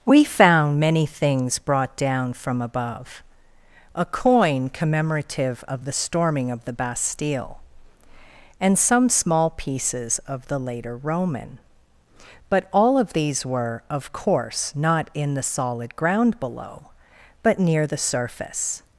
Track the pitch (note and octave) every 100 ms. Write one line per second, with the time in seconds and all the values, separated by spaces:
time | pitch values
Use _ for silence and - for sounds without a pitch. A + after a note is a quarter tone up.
0 | - C#4+ D4 - F#3 E3 D3 D3 D#3 D#3+
1 | D3+ - D3 C3+ B2+ - - C3+ C3 -
2 | C3+ C3 B2+ A#2+ - B2 A#2+ B2+ A#2+ G#2+
3 | B2+ - - _ _ - _ - _ -
4 | F3 - B3+ B3 F3 C3+ C3 - D#3+ D#3
5 | D#3+ D#3 - - C3 A#2+ - C3 C3 -
6 | - E3+ E3+ D3 B2 A#2+ B2+ A#2+ B2 A#2+
7 | - - D3+ C3+ - - - - - _
8 | - - - - - _ F#3+ G3 - A#3+
9 | B3+ - - D#3+ D#3+ - - C3 - B2+
10 | A#2 - - C3+ - C#3+ B2+ A#2+ A#2 A#2+
11 | D3+ E3+ F#3 B2+ - B2+ _ _ _ _
12 | _ _ - - - F#3+ - G3 A#3 C4+
13 | G3+ D#3+ D3+ C3+ C3 B2+ A#2 A2+ _ D3
14 | - - - D#3 A2+ - - C#3+ D#3+ D#3+
15 | - D3 C#3+ C#3 - - B2+ A#2+ A#2+ -
16 | D#3+ G3+ A#3 - B2+ A#2+ G2+ - - _
17 | _ - - _ A3+ - F3 D#3+ D3+ D3
18 | - C3 A#2+ - - - - - _